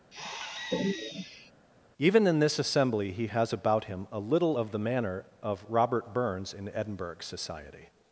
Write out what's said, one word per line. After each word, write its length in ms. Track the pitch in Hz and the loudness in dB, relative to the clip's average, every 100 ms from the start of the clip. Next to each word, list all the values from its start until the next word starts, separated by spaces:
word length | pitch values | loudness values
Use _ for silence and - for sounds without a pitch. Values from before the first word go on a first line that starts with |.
| _ - - - - - - - 196 - - - - - - - _ _ _ - | _ -14 -12 -10 -10 -10 -4 0 0 0 -6 -8 -12 -16 -20 -20 _ _ _ 2
Even 300 | 156 220 196 | 4 6 6
in 120 | 156 | 6
this 200 | 151 - | 4 2
assembly 540 | 135 147 131 107 101 | 2 4 4 2 -2
he 140 | 95 110 | -2 -2
has 260 | 117 113 | 2 2
about 320 | 107 113 110 | 2 2 2
him 200 | 104 92 101 | 0 -8 -6
a 80 | 110 | -8
little 380 | 104 165 170 | 0 2 2
of 160 | 131 107 | 0 -2
the 80 | 104 | -2
manner 480 | 107 127 107 92 - - | 0 0 -2 -4 -8 -8
of 200 | 107 95 104 | -4 -4 0
Robert 440 | 113 120 120 107 | 4 4 2 0
Burns 420 | 110 120 95 95 | -2 0 -2 -6
in 160 | 101 101 | -8 -6
Edinburgh 440 | 110 107 95 87 82 | -4 -4 -4 -8 -8
society. 720 | - 90 - 80 73 82 82 _ _ | -12 -10 -8 -10 -12 -18 -20 _ _